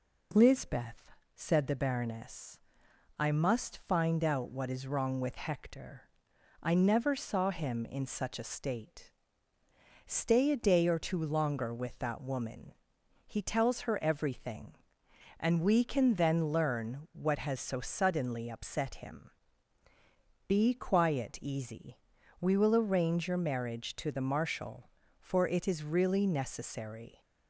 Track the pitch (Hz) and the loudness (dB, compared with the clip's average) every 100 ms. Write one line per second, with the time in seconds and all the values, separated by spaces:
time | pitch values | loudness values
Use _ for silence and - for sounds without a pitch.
0 | _ _ _ 208 240 262 - 131 117 - | _ _ _ 8 8 6 0 -6 -6 -14
1 | - - _ - - 156 139 135 135 123 | -20 -20 _ -14 2 2 2 -2 0 0
2 | 117 113 113 - - - _ _ _ _ | -2 -6 -12 -14 -16 -18 _ _ _ _
3 | _ - 151 151 170 240 - - - 175 | _ -4 0 2 2 2 -2 -12 -2 0
4 | 165 165 156 139 123 131 127 131 131 143 | 2 2 2 0 -4 -6 -4 -4 -4 -2
5 | 131 131 127 - - 147 - 139 131 131 | 0 -2 -4 -4 -6 -8 -10 -14 -16 -16
6 | _ _ _ _ _ - - 180 190 220 | _ _ _ _ _ -8 0 4 4 4
7 | 262 269 - 196 190 165 147 117 117 135 | 2 -2 -2 0 0 0 -2 -2 -4 -4
8 | 135 - 127 - - - 139 120 107 - | -4 -4 -4 -6 -8 -6 -4 -6 -10 -20
9 | - _ _ _ _ _ _ _ _ - | -20 _ _ _ _ _ _ _ _ -20
10 | - - - 233 285 277 202 180 170 165 | -4 -4 4 4 4 2 4 6 4 0
11 | - 180 156 156 151 143 117 117 123 - | -2 -2 0 0 0 -2 -4 -4 -8 -4
12 | 120 113 131 131 113 - - - _ _ | -6 -6 -4 -4 -4 -8 -18 -20 _ _
13 | _ _ _ 208 - 226 233 240 - 214 | _ _ _ -6 -2 2 2 0 -2 0
14 | 156 147 147 123 - 110 - - _ _ | 0 0 -2 -4 -8 -10 -14 -20 _ _
15 | _ _ - - 165 170 175 220 240 269 | _ _ -20 -4 0 2 4 4 4 2
16 | 262 185 160 165 156 160 151 117 113 135 | 4 4 4 4 2 2 2 0 -4 -8
17 | 156 151 147 147 143 135 - 127 - - | -12 -4 -2 0 -2 -4 -4 -4 -4 0
18 | 190 160 123 117 117 113 - - 135 - | 0 2 -2 -4 -6 -8 -6 -4 -4 -6
19 | - 78 - _ _ _ _ _ _ _ | -12 -14 -20 _ _ _ _ _ _ _
20 | _ _ _ _ _ 202 226 247 - 185 | _ _ _ _ _ 2 4 0 2 4
21 | 165 139 107 - 143 139 117 113 - - | 4 0 -4 -8 -6 -6 -6 -12 -14 -20
22 | _ _ _ - 180 196 214 226 214 190 | _ _ _ -4 0 4 4 4 2 2
23 | 165 170 165 180 165 131 120 117 - - | 2 0 0 -2 0 -2 -4 -6 -8 -6
24 | 156 135 131 143 160 - 110 117 - _ | -4 -2 0 0 -2 -4 -8 -12 -18 _
25 | _ _ - 185 180 175 - 165 151 170 | _ _ -2 2 2 2 0 -4 0 2
26 | 185 196 202 151 131 - - - 110 110 | 4 2 2 0 -2 -6 -6 -6 -8 -10
27 | 117 - _ _ | -16 -20 _ _